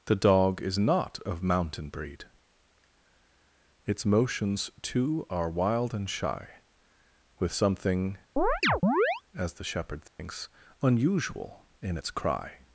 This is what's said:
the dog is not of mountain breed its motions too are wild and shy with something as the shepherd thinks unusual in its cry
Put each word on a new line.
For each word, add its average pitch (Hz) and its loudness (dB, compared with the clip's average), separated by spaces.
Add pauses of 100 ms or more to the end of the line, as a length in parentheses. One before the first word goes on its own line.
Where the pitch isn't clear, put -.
the 110 4
dog 95 6
is 95 -2
not 147 0
of 90 -4
mountain 87 0
breed 73 -10 (1600)
its 101 -2
motions 104 2 (100)
too 147 -2
are 85 -2
wild 110 0
and 98 -4
shy - -4 (880)
with 90 0
something 95 0 (1160)
as 87 -4
the - -12
shepherd 78 -8
thinks - -14 (340)
unusual 127 0 (140)
in 87 -2
its 71 -6
cry - -4 (160)